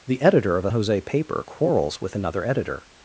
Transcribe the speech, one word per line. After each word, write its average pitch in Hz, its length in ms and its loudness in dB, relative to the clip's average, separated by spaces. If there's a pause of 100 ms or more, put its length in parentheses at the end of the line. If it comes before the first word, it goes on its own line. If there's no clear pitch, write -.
The 131 160 0
editor 104 340 6
of 92 80 -2
a 98 60 0
Jose 107 320 0
paper - 460 -4
quarrels 82 540 0
with - 160 -6
another 90 280 -2
editor. 95 420 -4 (180)